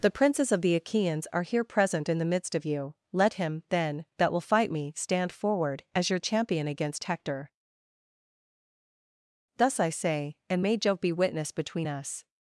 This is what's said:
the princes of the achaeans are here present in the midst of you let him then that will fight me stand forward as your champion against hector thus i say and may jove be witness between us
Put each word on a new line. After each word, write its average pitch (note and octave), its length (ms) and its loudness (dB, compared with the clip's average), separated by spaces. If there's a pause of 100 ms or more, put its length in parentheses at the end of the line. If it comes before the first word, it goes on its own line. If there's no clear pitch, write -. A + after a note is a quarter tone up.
the G#3 100 4
princes C#4+ 400 2
of F#3 120 2
the F3 100 4
achaeans E3+ 580 0
are F3 120 0
here A#3 200 0
present F#3+ 460 0
in E3 80 2
the E3 80 0
midst F3 300 -2
of D#3 100 -2
you D3 300 -4 (160)
let F#3+ 240 2
him D#3+ 340 -4
then D#3+ 360 -2 (120)
that F3 140 2
will F3 100 0
fight A3 300 2
me D3 240 -4
stand F3+ 360 -2
forward E3+ 520 -2 (100)
as F3+ 160 0
your F#3 80 0
champion F3+ 500 0
against D3 360 -4
hector C#3+ 480 -6 (2000)
thus B3 240 2
i E3 120 2
say D3+ 440 -4 (140)
and F#3 160 0
may G#3 140 2
jove G3 240 0
be F3 120 0
witness D#3+ 380 0
between D#3+ 360 -4
us C#3+ 380 -8 (220)